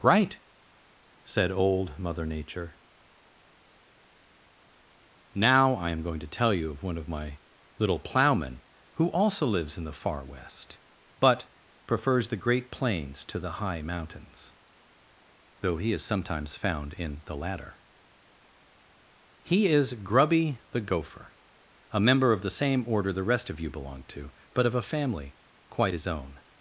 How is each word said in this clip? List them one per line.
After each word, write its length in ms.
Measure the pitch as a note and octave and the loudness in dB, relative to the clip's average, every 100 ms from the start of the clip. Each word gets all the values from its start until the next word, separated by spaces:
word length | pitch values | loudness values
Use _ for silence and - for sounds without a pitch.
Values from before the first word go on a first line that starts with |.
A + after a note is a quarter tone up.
"Right," 380 | A#2+ F#3+ F#3+ - _ _ _ _ _ _ _ _ | 6 6 2 -4 _ _ _ _ _ _ _ _
said 280 | - - F2+ | -4 0 2
Old 480 | F#2+ F#2+ F#2+ F2+ D2 | 4 2 2 -2 -4
Mother 260 | F2 E2 | -4 -2
Nature. 520 | D#2+ D#2 D2+ F2+ E2+ - _ _ _ _ _ _ _ _ _ _ _ _ _ _ _ _ _ _ _ _ _ _ _ _ _ | -4 -4 -6 -10 -10 -14 _ _ _ _ _ _ _ _ _ _ _ _ _ _ _ _ _ _ _ _ _ _ _ _ _
"Now 400 | G2+ A2+ C3 C3+ | 2 6 6 6
I 160 | A#2 F2 | 2 -2
am 100 | E2 | -2
going 180 | E2 D#2+ | -4 -6
to 60 | D2 | -8
tell 280 | - A#2+ | 0 2
you 160 | G2 D#2 | 2 -2
of 100 | D2 | -4
one 160 | F#2+ E2+ | -6 -4
of 100 | D#2 | -4
my 300 | D2+ D2+ D2 _ _ _ - | -6 -6 -10 _ _ _ -2
little 220 | G#2 E2 | 0 0
plowmen 640 | - B2+ C#3+ A2+ C2+ B1+ _ _ _ | 0 2 4 2 -2 -8 _ _ _
who 140 | - E3 | -2 0
also 360 | F3+ G#3 F#3+ | 2 2 2
lives 320 | C3+ G2 D2+ - | 0 0 -2 -6
in 60 | |
the 100 | D#2 | -8
Far 320 | C#2+ F#2+ D2 | -4 -4 -4
West 540 | C2+ C2 - - - - _ _ _ _ | -8 -14 -14 -16 -16 -18 _ _ _ _
but 260 | C3 A#2+ - _ _ _ | 4 4 -4 _ _ _
prefers 440 | - A2+ - B2+ A2 | -2 0 2 2 0
the 80 | G2+ | -2
great 340 | A#2+ B2 B2 | 2 0 -2
plains 520 | - B2+ F2+ C#2 C#2 | -2 0 0 -4 -10
to 140 | - F2+ | -8 -6
the 120 | E2+ E2 | -6 -4
high 200 | G2+ E2 | -4 -4
mountains, 720 | D#2 F2 D#2+ E2 - - - - _ _ _ _ _ _ _ _ _ _ | -4 -6 -8 -12 -18 -18 -18 -20 _ _ _ _ _ _ _ _ _ _
though 160 | F#2+ E2 | -4 -2
he 160 | A2 | -2
is 100 | F2 | -2
sometimes 540 | - G2+ E2+ D#2 D2 - | -2 -4 -2 -6 -6 -4
found 380 | G2+ D#2 D2 | -2 -2 -6
in 260 | D2 D#2+ D2 - | -6 -8 -8 -10
the 100 | D2 | -8
latter. 440 | E2+ F#2+ A1+ - _ _ _ _ _ _ _ _ _ _ _ _ _ _ _ _ | -6 -8 -12 -20 _ _ _ _ _ _ _ _ _ _ _ _ _ _ _ _
He 240 | - F#3 G3 | 0 2 4
is 260 | D3 B2+ | 4 2
Grubby 680 | A#2+ F#2+ A#2 D3+ E3 D#3+ B2+ - | -4 4 4 6 4 2 -4 -4
the 80 | B2 | -6
Gopher, 540 | G2+ F2 D#2 - - - _ _ _ _ _ | 0 -2 -2 -14 -20 -20 _ _ _ _ _
a 80 | G#2 | 2
member 320 | G#2+ C3 B2+ | 4 6 4
of 80 | G#2 | 4
the 100 | G2 | 0
same 380 | - C#3+ C3 A#2 | 0 0 0 0
order 240 | G#2+ F#2+ | 0 2
the 120 | F2+ | 0
rest 260 | F#2+ B2 - | 0 0 -2
of 100 | D#2 | -6
you 100 | D#2+ | -6
belong 340 | C#2+ C#2 C2+ | -6 -10 -12
to, 280 | C2+ - C#2+ - - | -12 -12 -14 -16 -4
but 120 | - A#2+ | 0 2
of 80 | |
a 80 | A#2+ | 0
family 540 | - D3+ C#3 F2 C#2+ - _ _ _ | -2 -2 -2 -4 -8 -16 _ _ _
quite 260 | - G#2 | 0 0
his 140 | E2+ | 0
own. 340 | F2+ D#2+ C#2 C2+ _ _ | -4 -4 -8 -16 _ _